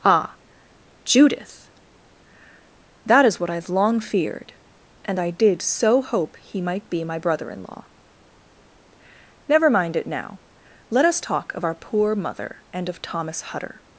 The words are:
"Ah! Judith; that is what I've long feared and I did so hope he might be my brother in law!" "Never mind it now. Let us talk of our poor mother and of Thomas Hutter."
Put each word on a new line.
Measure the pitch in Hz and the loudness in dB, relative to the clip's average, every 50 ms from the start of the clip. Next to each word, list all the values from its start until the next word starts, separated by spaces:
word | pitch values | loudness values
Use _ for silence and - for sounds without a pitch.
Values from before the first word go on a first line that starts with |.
| - | 4
"Ah! | 202 175 160 - - - _ _ _ _ _ _ _ _ _ _ _ _ _ _ | 4 2 2 0 -8 -16 _ _ _ _ _ _ _ _ _ _ _ _ _ _
Judith; | - - 254 294 285 - - - - - - - - _ _ _ _ _ _ _ _ _ _ _ _ _ - - - - _ _ _ _ _ _ _ _ _ _ | 0 4 6 6 6 4 -2 -10 -20 -20 -20 -20 -20 _ _ _ _ _ _ _ _ _ _ _ _ _ -20 -20 -20 -20 _ _ _ _ _ _ _ _ _ _
that | - 226 277 269 | 4 6 6 6
is | 226 175 - | 6 4 0
what | - - | -6 -6
I've | 170 170 165 - | -6 -8 -6 -2
long | 180 185 202 220 233 226 | 0 2 2 2 2 0
feared | 220 - - 190 156 107 - - - - - - _ _ _ _ _ _ _ - - | -2 0 0 0 0 0 -4 -10 -14 -18 -20 -20 _ _ _ _ _ _ _ -14 -8
and | - 190 180 | -6 -4 -2
I | 175 175 | -2 -4
did | 170 - 226 214 180 160 - | 0 4 4 4 4 2 -4
so | - - - - 220 233 269 254 | -6 -2 0 2 4 4 2 2
hope | - - 202 156 - - | 0 -2 -2 -2 -4 -8
he | - - - - 196 | -20 -20 -8 -6 -4
might | 175 175 180 208 - - | -4 -4 -4 -6 -6 -4
be | 180 165 165 | -4 -4 -4
my | 165 165 165 | -4 -6 -4
brother | 165 175 156 151 135 110 | -2 -2 -2 -2 -4 -12
in | - 95 | -12 -12
law!" | 90 - - - - - _ _ _ _ _ _ _ _ _ _ _ _ _ _ _ _ _ _ _ _ _ _ - - - - - _ _ _ _ | -12 -14 -14 -16 -18 -20 _ _ _ _ _ _ _ _ _ _ _ _ _ _ _ _ _ _ _ _ _ _ -20 -20 -20 -20 -20 _ _ _ _
"Never | - 294 311 320 302 | 2 4 6 6 6
mind | 240 190 175 170 165 | 4 4 2 0 -2
it | 165 - | -4 -4
now. | - 156 123 - - - - _ _ _ _ _ - - - _ _ | -2 -6 -6 -6 -10 -14 -18 _ _ _ _ _ -20 -20 -20 _ _
Let | 220 247 311 | 2 2 4
us | 339 330 - | 4 2 0
talk | - - 180 143 - - | -4 -2 -4 -4 -4 -6
of | - - 170 | -8 -4 -4
our | 165 165 | -4 -4
poor | - - - - 214 208 208 220 | -6 -10 -4 0 0 2 2 0
mother | 208 170 131 - - 104 - - - _ _ | -2 -4 -6 -6 -8 -10 -10 -10 -16 _ _
and | - 180 180 165 | -8 -6 -6 -6
of | 175 - | -8 -8
Thomas | - - - 165 156 160 165 - - - | -12 -8 -6 -6 -6 -6 -8 -10 -12 -10
Hutter." | - - - - - - _ _ _ | -10 -8 -10 -10 -14 -20 _ _ _